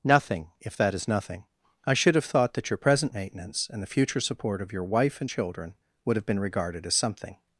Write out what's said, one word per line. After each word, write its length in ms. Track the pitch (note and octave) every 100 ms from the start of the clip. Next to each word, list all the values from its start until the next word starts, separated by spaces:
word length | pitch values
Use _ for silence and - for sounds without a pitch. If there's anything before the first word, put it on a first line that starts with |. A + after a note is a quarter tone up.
"Nothing; 460 | C3+ C#3+ - F2 D#2 _
if 160 | G#2+ -
that 180 | G#2
is 120 | F#2+ -
nothing. 380 | G#2 - F#2 - _ _ _
I 80 | -
should 220 | C3+ F3
have 100 | D#3+
thought 300 | - C#3+ B2
that 160 | - -
your 60 | G2+
present 380 | C#3 C#3 D3
maintenance 560 | G#2+ F#2+ F#2 F2+ - -
and 140 | G#2+
the 40 | F#2+
future 340 | - C3+ G2+
support 400 | - A2 A2+ G2
of 100 | F#2+
your 140 | F#2+
wife 360 | F2+ A2+ C#3 -
and 80 | C3+
children 480 | - F#2 F2 E2 - _ _
would 120 | - A2
have 100 | G#2+
been 140 | G2+
regarded 460 | G2 F#2+ F2 E2+ F2
as 80 |
something." 440 | - A#2 - - - _